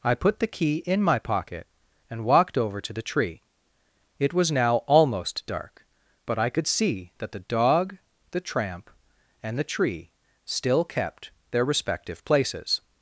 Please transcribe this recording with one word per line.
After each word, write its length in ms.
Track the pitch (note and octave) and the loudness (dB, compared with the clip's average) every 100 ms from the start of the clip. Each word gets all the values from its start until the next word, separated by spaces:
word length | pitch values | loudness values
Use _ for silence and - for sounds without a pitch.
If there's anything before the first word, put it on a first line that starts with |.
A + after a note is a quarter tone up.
I 120 | A#2+ | 0
put 240 | B2 G3 G#3+ | 2 2 0
the 80 | A3 | -4
key 360 | - D#3 D3+ - | 0 -2 0 -2
in 160 | G3 | 0
my 160 | F#3+ A#2+ | 2 0
pocket 500 | - G2+ - F2 - _ _ _ _ | 0 -4 -2 -12 -12 _ _ _ _
and 140 | A2+ | -6
walked 320 | A2+ D3 F3+ - | 4 4 4 0
over 240 | A2 G2+ | -2 -4
to 140 | - | -8
the 80 | G#2 | -8
tree. 400 | - D3+ G2+ E2 _ _ _ _ _ _ _ _ | -2 0 -2 -4 _ _ _ _ _ _ _ _
It 140 | C#3 | 0
was 200 | F3 E3 | 2 2
now 260 | C#3+ A#2+ A#2+ - | 2 2 2 6
almost 600 | D3+ D3+ G2+ F2 - - | 6 6 2 -6 -10 -8
dark, 400 | F2+ - - _ _ _ _ - | -8 -8 -20 _ _ _ _ -4
but 120 | A2 | 0
I 100 | A#2+ | 0
could 200 | - D#3 | 0 -2
see 440 | - A3 G2 F2+ _ | 0 0 -2 -8 _
that 140 | G#2+ | -10
the 140 | G2+ - | -10 -4
dog, 520 | A2+ A#2+ D#3+ F#3+ G3 _ _ _ | 2 4 4 0 -8 _ _ _
the 80 | F3+ | -8
tramp, 500 | - C3+ G2+ F2+ - _ _ _ _ _ | -4 -4 -4 -8 -16 _ _ _ _ _
and 160 | A2 A#2+ | -6 -6
the 120 | D3 | -6
tree 400 | - D#3+ E2+ - _ _ _ - | -2 -2 -2 -12 _ _ _ -10
still 400 | - B2+ C3+ E3+ | -4 0 0 0
kept 460 | - F2 - - _ _ | -4 -4 -8 -20 _ _
their 140 | A#2+ B2+ | -2 0
respective 580 | D3 - E2+ - E2+ | 0 -2 -6 -8 -14
places. 580 | - D3 C3 E2+ - - _ _ | 0 0 2 -6 -6 -6 _ _